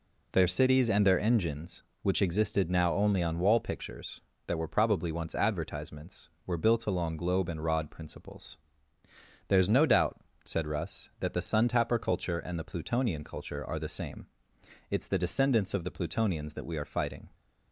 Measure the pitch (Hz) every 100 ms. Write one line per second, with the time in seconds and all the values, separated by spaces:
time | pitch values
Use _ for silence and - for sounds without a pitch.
0 | _ _ _ 95 90 - 131 131 117 104
1 | 98 90 101 120 85 73 82 - _ _
2 | 98 92 92 92 107 101 87 90 87 82
3 | 104 98 85 82 92 113 - 80 - -
4 | - - _ _ - 85 80 - 113 92
5 | 85 80 82 - 104 95 76 76 76 73
6 | 82 - - _ - 85 110 117 - 90
7 | 85 80 87 92 87 80 78 80 76 -
8 | 80 - - - - - _ _ _ _
9 | _ - - - _ 95 92 120 156 101
10 | 78 - _ _ - - 76 76 101 -
11 | - _ 92 87 - 110 117 120 117 117
12 | - 90 - 85 - 85 76 87 - 120
13 | 127 78 76 76 - 73 - 80 78 -
14 | 73 - - _ _ _ - - _ 101
15 | - 92 87 - 135 120 95 95 85 -
16 | 85 - 110 80 76 - 65 78 73 85
17 | 76 76 85 _ _ _ _